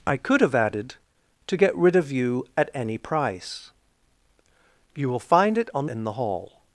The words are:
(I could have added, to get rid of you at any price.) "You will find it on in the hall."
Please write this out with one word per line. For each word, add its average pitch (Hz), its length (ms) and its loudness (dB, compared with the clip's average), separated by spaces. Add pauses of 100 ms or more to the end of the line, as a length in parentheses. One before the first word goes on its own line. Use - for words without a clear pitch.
(I 139 120 0
could 262 240 0
have 190 140 2
added, 110 400 0 (500)
to - 100 -4
get 180 220 2
rid 175 180 4
of 156 160 2
you 123 360 -2 (100)
at 151 160 0
any 113 240 -4
price.) 123 720 -6 (1200)
"You 139 140 -2
will 123 100 -2
find 202 400 4
it 233 160 -4
on 143 100 0
in 113 160 -6
the 110 120 -4
hall." 98 360 -6 (240)